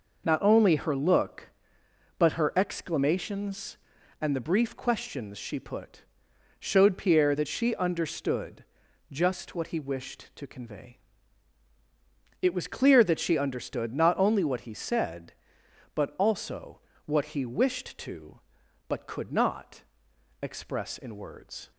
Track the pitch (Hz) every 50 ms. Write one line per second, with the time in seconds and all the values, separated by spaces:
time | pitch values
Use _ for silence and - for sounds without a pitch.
0 | _ _ _ _ _ 170 160 151 - 202 220 226 220 190 160 143 - 165 143 135
1 | 143 170 180 131 101 - - - - _ _ _ _ _ _ _ _ _ _ _
2 | _ _ _ _ 170 160 - 165 156 - - 180 202 - - - - - 165 143
3 | 139 143 170 185 - - 202 196 208 202 196 - - - - _ _ _ _ _
4 | _ _ _ _ 156 151 139 131 117 147 175 220 240 - - - - 247 233 -
5 | - - - 135 110 101 101 - - - 151 131 - - 131 101 92 _ - -
6 | _ _ _ _ _ _ _ _ _ _ _ _ - - - 196 196 208 185 -
7 | - 196 165 156 147 147 143 139 151 - - - 226 240 233 - 185 175 175 165
8 | 165 - - - - 170 135 110 92 80 - - - _ _ _ _ _ _ _
9 | _ _ 139 135 175 180 185 - - - - 175 160 - - 160 139 135 135 131
10 | - - - - - - _ - 143 - - 123 123 110 104 92 87 107 120 _
11 | _ _ _ _ _ _ _ _ _ _ _ _ _ _ _ _ _ _ _ _
12 | _ _ _ _ _ _ _ _ - 185 185 185 - - - - 254 277 277 254
13 | 214 165 160 - - - 170 139 143 139 127 123 - - - 123 113 113 117 147
14 | 165 170 180 - 190 208 226 208 175 147 131 120 - 117 107 - - - 240 233
15 | 165 85 82 87 82 - _ _ _ _ _ _ _ _ _ _ _ _ _ -
16 | 147 - - - 196 220 208 - - - 113 87 - - 76 _ _ _ _ _
17 | _ - 147 151 139 - - 147 131 120 123 160 254 262 - - - - - -
18 | - 131 95 80 78 - - - _ _ _ _ _ _ _ _ _ _ 143 -
19 | - - - - - 98 135 202 247 196 - - - _ - - _ _ _ _
20 | _ _ _ _ _ _ _ _ - 139 - - - - 147 117 98 - - -
21 | - 120 107 101 101 82 78 - - _ - - - _ _